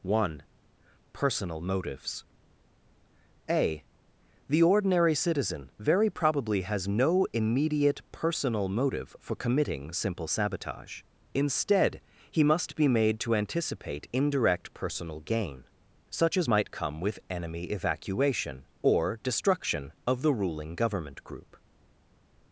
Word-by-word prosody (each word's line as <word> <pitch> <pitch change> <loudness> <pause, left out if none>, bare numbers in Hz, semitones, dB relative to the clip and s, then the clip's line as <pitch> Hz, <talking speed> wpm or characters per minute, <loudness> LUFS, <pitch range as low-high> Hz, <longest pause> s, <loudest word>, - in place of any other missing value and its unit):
One, 95 -7 0 0.7
Personal 95 - -1
Motives 90 -6 -4 1.2
A, 80 -1 +1 0.6
The 155 +4 +5
ordinary 180 -3 +5
citizen 140 - -1
very 195 - +3
probably 140 - +1
has 95 0 -3
no 140 - +3
immediate 145 +6 +2
personal 130 - -1
motive 125 +8 -2
for - - -5
committing 120 - -1
simple 90 -3 -2
sabotage. 105 +4 -3 0.3
Instead, 145 +8 +2 0.3
he 155 - +4
must 155 +4 +2
be 150 -2 +4
made 110 -4 +3
to 115 -1 +1
anticipate 105 - -3
indirect 130 - +1
personal 80 -3 -6
gain, 80 - -3 0.4
such 165 +2 +1
as 180 -8 +1
might 105 -3 +3
come 75 +2 -5
with 100 +3 -2
enemy 85 -1 -5
evacuation 95 - -1
or 110 - +3
destruction 125 - 0
of 130 0 +1
the 150 0 +4
ruling 85 - -4
government 95 -12 -3
group. - - -14
110 Hz, 110 wpm, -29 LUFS, 90-145 Hz, 1.2 s, The